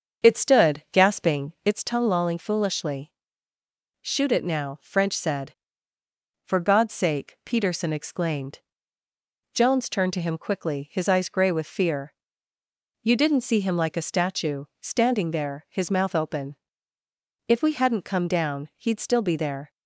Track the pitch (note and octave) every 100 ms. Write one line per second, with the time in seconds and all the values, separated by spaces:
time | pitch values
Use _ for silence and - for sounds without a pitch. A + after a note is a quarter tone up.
0 | _ _ A3+ A3+ - C4 E3 C#3+ _ F#3
1 | F#3+ - E3+ D3 C#3+ _ G3+ - - A#3+
2 | A#3+ F3+ F3 E3+ - G#3+ G3+ - D#3 C#3
3 | D3 _ _ _ _ _ _ _ _ _
4 | - - C#4 G#3 - D#3+ C#3+ C#3 - G3
5 | G3 - E3 C#3+ - _ _ _ _ _
6 | _ _ _ _ - F#3 E3+ G3+ A3+ -
7 | E3+ D3 - _ - A#3 F#3+ E3+ E3 D3+
8 | - - E3+ D3 C3+ - _ _ _ _
9 | _ _ _ _ _ - A#3+ C4+ - -
10 | F#3+ F3+ E3+ D#3+ - G3 E3 C#3+ C#3 -
11 | F3+ F#3 F#3 - F#3+ D#3+ D#3 - F3 C#3+
12 | C#3 _ _ _ _ _ _ _ _ _
13 | A3 A#3+ D4+ C#4+ - A3 F#3+ F3 D#3+ E3+
14 | - F#3 F3+ - D#3 C#3+ C#3 _ - -
15 | A#3+ A3+ E3 D#3 C#3+ C#3 _ - F3+ F#3+
16 | F#3+ E3 D#3 D3+ C#3 - _ _ _ _
17 | _ _ _ _ - A#3 D#4 D4+ B3+ A3+
18 | - F#3+ F3 F3 D#3 C#3 D3 _ A#3 A3
19 | - A#3+ F#3+ D#3 D3+ C3+ D3 _